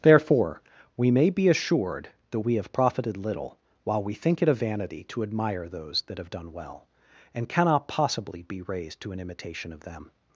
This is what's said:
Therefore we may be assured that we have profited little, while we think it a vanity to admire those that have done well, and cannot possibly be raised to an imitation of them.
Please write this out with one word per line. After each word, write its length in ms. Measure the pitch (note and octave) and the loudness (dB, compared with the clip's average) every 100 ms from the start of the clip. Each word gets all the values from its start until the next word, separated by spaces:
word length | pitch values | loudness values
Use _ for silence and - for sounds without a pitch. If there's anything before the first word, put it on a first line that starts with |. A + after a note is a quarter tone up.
Therefore 600 | D#3 D3+ - C3+ F2 - _ - - - | 10 8 8 2 2 -4 _ -20 -16 0
we 140 | B2 | 4
may 180 | B2 E3+ | 6 4
be 180 | F#3 F#3 | 4 4
assured 600 | D#3+ - D#3+ F#2 C#2+ - _ _ | 4 2 0 0 -6 -10 _ _
that 100 | A2+ | -4
we 140 | A2 | 0
have 160 | A2+ F#2+ | 0 -2
profited 460 | - B2+ - A#2+ G2 | 2 2 2 -4 -4
little, 400 | G#2 F2 C2+ - _ _ | -6 -6 -8 -12 _ _
while 200 | - G#2+ | -2 -2
we 100 | G2+ | -2
think 280 | G#2+ D#3+ E3+ | -2 0 2
it 80 | D#3+ | 2
a 40 | |
vanity 500 | A#2+ A#2 G#2 F#2+ D#2 | 2 -2 -2 -6 -8
to 180 | - A#2+ | -8 -6
admire 440 | G#2+ A2 A2 F#2 E2 | -4 -2 -2 -4 -6
those 360 | E2+ D#2 - | -10 -6 -8
that 140 | - F#2 | -6 -10
have 120 | F2 | -10
done 220 | F#2 E2 | -10 -10
well, 340 | E2 D2+ C#2+ _ _ _ - _ | -12 -12 -14 _ _ _ -20 _
and 160 | A#2+ A#2 | -8 -2
cannot 380 | - F3 D3 - | 2 4 2 0
possibly 540 | - C#3+ - G#2 F2 | -2 0 -2 -8 -12
be 200 | E2 F#2+ | -10 -10
raised 400 | F2+ F#2 D#2+ - | -6 -6 -8 -10
to 100 | G#2+ | -10
an 80 | F#2 | -8
imitation 540 | F2+ F2 F2 D#2+ E2 | -10 -10 -12 -12 -12
of 80 | D#2 | -14
them. 300 | F#2 E2+ - _ _ | -14 -16 -18 _ _